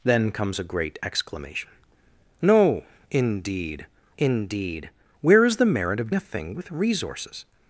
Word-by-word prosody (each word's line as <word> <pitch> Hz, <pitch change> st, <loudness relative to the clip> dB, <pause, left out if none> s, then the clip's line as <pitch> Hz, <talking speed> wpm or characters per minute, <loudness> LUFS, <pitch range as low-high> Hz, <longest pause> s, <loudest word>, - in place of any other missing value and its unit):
Then 115 Hz, -3 st, +3 dB
comes 100 Hz, -2 st, -4 dB
a 95 Hz, -, -4 dB
great 80 Hz, -2 st, -5 dB
exclamation: -, -, -5 dB, 0.7 s
"No! 200 Hz, -3 st, +6 dB, 0.3 s
indeed 95 Hz, -, -2 dB, 0.3 s
indeed! 100 Hz, -, -2 dB, 0.3 s
where 205 Hz, +9 st, +8 dB
is 235 Hz, -2 st, +3 dB
the 250 Hz, -, +5 dB
merit 100 Hz, -, +1 dB
of 115 Hz, -2 st, -4 dB
a 195 Hz, -, +1 dB
thing 190 Hz, -, -9 dB
with 180 Hz, 0 st, -11 dB
resources? 200 Hz, +6 st, -3 dB
115 Hz, 135 wpm, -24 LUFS, -, 0.7 s, where